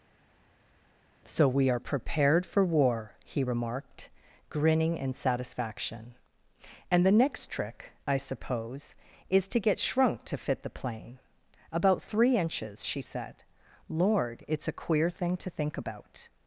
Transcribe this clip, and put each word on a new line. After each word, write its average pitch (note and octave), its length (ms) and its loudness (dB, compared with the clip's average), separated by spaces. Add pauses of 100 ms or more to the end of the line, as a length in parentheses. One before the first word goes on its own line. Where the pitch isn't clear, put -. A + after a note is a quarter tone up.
(1300)
"So C#3+ 220 2
we C3 220 2
are A#2+ 100 0
prepared D3+ 640 0
for - 180 0
war," B2+ 500 2 (120)
he - 180 -2
remarked, A#2+ 680 -4 (400)
grinning D#3+ 480 2
in C3 160 -4
satisfaction. A#2+ 1000 -4 (760)
"And F3+ 160 4
the F#3+ 60 6
next B3 380 2
trick, - 420 -8 (160)
I C#3 80 2
suppose, B2 800 -6 (320)
is F#3+ 200 2
to A#3 120 0
get G3 200 0
shrunk A#3+ 440 0
to - 140 -4
fit - 240 -2
the A#2+ 80 -8
plane. A#2 500 -8 (540)
About F#3 280 4
three A#3 360 2
inches, A#2 480 -4
she - 160 -4
said. A#2+ 440 -8 (440)
Lord, D#3+ 600 0
it's D3+ 200 -2
a - 140 -6
queer D#3+ 280 2
thing F3 280 -2
to - 120 -6
think - 260 -4
about!" - 540 -10 (160)